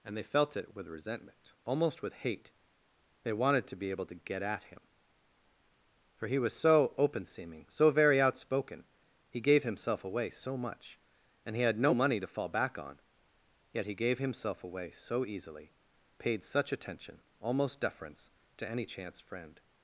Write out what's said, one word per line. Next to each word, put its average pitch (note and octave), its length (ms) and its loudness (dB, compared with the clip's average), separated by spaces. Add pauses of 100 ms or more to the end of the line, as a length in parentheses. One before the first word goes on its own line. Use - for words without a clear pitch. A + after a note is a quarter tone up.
And G#2 140 -6
they G#2+ 60 -4
felt D3 340 2
it F#2+ 180 -8
with F#2+ 120 -10
resentment, E2 640 -10 (120)
almost D3+ 360 0
with G#2 120 -4
hate. - 380 -6 (720)
They A2+ 100 -2
wanted B2+ 340 2
to - 80 -10
be F#2+ 160 -4
able F#2 160 -2
to F2+ 80 -12
get F#2+ 260 -6
at G2+ 240 -4
him. - 140 -20 (1400)
For A2 120 -6
he C3 120 2
was A#2 140 0
so D#3 440 6
open C3 280 2
seeming, E2+ 440 -12
so D#3 220 6
very C#3+ 280 6
outspoken. C3 640 0 (460)
He B2 100 -6
gave C#3+ 240 6
himself A2 400 -2
away G2+ 280 -2
so C3 260 -6
much. - 420 -8 (460)
And A2 100 -4
he A#2+ 60 0
had A2+ 180 4
no C#3 140 4
money B2 280 4
to F2+ 80 -4
fall F#2+ 200 -4
back A#2+ 300 -2
on. C#2+ 220 -12 (760)
Yet G#2+ 120 -2
he G#2 80 -4
gave A#2+ 240 0
himself B2 460 -4
away F2+ 280 -8
so B2 340 -4
easily, D#2+ 460 -10 (460)
paid A2 260 0
such - 280 0
attention, - 480 -8 (200)
almost C3 400 0
deference - 500 -6 (280)
to G2+ 120 -6
any A#2 160 -4
chance F2+ 340 -12
friend. E2 400 -14 (240)